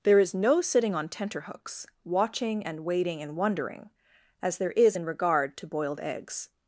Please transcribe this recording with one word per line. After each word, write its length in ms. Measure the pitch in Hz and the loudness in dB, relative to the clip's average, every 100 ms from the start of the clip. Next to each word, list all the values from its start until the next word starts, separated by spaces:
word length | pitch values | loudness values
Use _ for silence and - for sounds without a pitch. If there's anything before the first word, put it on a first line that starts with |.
There 160 | - 202 | 8 6
is 140 | 185 | 6
no 280 | 185 214 320 | 2 2 2
sitting 340 | 349 247 226 | 4 2 2
on 140 | 170 156 | -2 -6
tenterhooks, 760 | - 202 147 175 - - - - _ | -6 -6 -6 -10 -14 -10 -10 -12 _
watching 640 | 170 180 220 - 226 214 | -2 0 0 0 -4 -4
and 180 | 165 160 | -6 -6
waiting 380 | 160 180 175 160 | -2 0 -2 -4
and 160 | 147 156 | -8 -2
wondering, 540 | 208 180 127 - - _ _ _ _ _ | 0 0 -4 -8 -18 _ _ _ _ _
as 160 | 185 180 | -4 -2
there 140 | 185 | 0
is 260 | - 226 | 4 4
in 100 | 185 | 4
regard 520 | 165 160 175 156 139 - | -6 -2 2 2 0 -6
to 100 | 160 | -8
boiled 320 | 151 147 147 | -4 -4 -4
eggs. 520 | 156 - - - - _ | -6 -8 -8 -10 -10 _